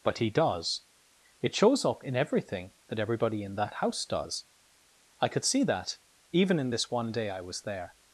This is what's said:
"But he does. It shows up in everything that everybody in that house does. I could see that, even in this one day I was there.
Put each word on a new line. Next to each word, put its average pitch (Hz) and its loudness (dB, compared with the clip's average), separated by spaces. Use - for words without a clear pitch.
"But 104 2
he 113 0
does. 104 0
It 120 0
shows 247 6
up 123 0
in 135 -4
everything 107 -2
that 110 -4
everybody 110 0
in 98 -8
that 104 -2
house - -2
does. - -4
I 123 2
could - -2
see 277 2
that, 98 -2
even 185 4
in 127 0
this 117 -2
one 117 -2
day 110 -2
I 95 -6
was 90 -10
there. 92 -8